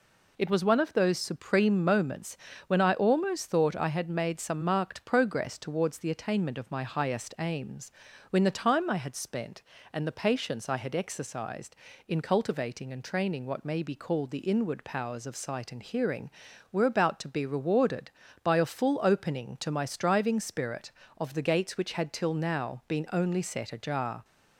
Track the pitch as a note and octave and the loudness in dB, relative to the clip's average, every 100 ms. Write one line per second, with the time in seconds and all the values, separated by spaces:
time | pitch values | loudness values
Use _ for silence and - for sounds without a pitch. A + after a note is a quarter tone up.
0 | _ _ _ - F3 F#3+ F#3+ A#3 D#4 A#3 | _ _ _ -4 2 2 4 4 4 4
1 | F3+ F3 - D#3+ - G3 G#3+ G3 E3 G#3 | 4 2 -2 -8 2 4 6 4 4 4
2 | D3 - - - - - - F#3 F#3+ - | 2 -4 -10 -16 -18 -20 0 4 4 6
3 | G#3 D4 G4 F4+ - E3+ D#3 - D#3+ D#3 | 4 4 2 -2 0 2 2 2 -2 -2
4 | E3+ E3+ E3 D#3+ - D#3 E3+ F#3+ F#3 - | -2 -2 -2 -4 -4 -2 0 0 0 -8
5 | - B3 A#3+ - B2+ - - D3+ E3 - | 0 2 2 0 -4 -8 -6 0 0 0
6 | E3 D#3+ - G#3 E3 B2+ B2+ C3 B2 D3 | -4 -4 0 0 0 -4 -6 -6 -4 -2
7 | C#3+ A#2+ - - E3 D#3 B2+ C#3 - - | 0 -2 -6 -6 -4 -4 -6 -12 -16 -20
8 | - - - F#3 F#3+ - A3+ C#4+ F4+ F#3 | -20 -20 0 4 4 2 2 2 0 -4
9 | C3+ - - B2+ A2+ - _ - - D#3 | -4 -10 -8 -8 -8 -14 _ -20 -10 -4
10 | D#3 - G#3+ B3+ - A#2+ A#2+ C3 C3 D#3 | -4 0 0 0 -2 -6 -2 -4 -2 -4
11 | F#3+ - - C3+ A2 - - _ - - | -4 -8 -8 -6 -8 -8 -14 _ -20 -20
12 | - E3 - F#3+ - D3 A#2+ - C3 B2+ | -4 -4 2 2 2 -2 -4 -6 -10 -10
13 | - F#3 G3 D3 B2+ C3+ D3 D#3+ D3 C#3 | -4 -2 -2 -2 -6 -6 -4 -4 -4 -8
14 | - E3 C3+ C#3+ - A3 G#3 C3 - C#3 | -2 -2 -2 -4 0 0 0 -4 -6 -6
15 | A#2+ A#2+ A#2 - - C3+ A#2+ B2 - A#3+ | -4 -6 -10 -10 -6 -6 -8 -12 -6 0
16 | A#3 B2 - - - - _ F#3 B3 A3 | 0 -2 -8 -16 -20 -20 _ 2 4 4
17 | E3+ - D3 D3 C3+ C#3 C#3+ A3 B3 - | 2 2 -6 -4 -2 -2 2 4 4 0
18 | - _ - - E3+ E3 E3 - C4 C#4 | -10 _ -20 -4 4 4 4 2 2 4
19 | F#3+ G3 - C3+ A#2+ B2+ - D3 C#3+ - | 4 4 2 -4 -6 -6 -4 -2 -2 0
20 | F3 G3 G#3+ A3+ - - A#2+ A#2 - _ | 2 4 4 0 -2 -4 -4 -6 -12 _
21 | - - D3+ D3 C#3+ E3 F#3+ - F#3 - | -20 -8 -4 -2 2 2 0 -4 -4 -2
22 | D#3+ - E3+ D#3+ E3 D#3 B2 B2+ _ D3+ | -4 -2 0 0 0 -2 -4 -8 _ -4
23 | D#3+ F3+ F3+ F3+ F3 - A2+ A#2 - C#3+ | 0 0 0 0 -2 -6 -8 -8 -4 -2
24 | A#2+ A2+ - _ _ | -2 -6 -14 _ _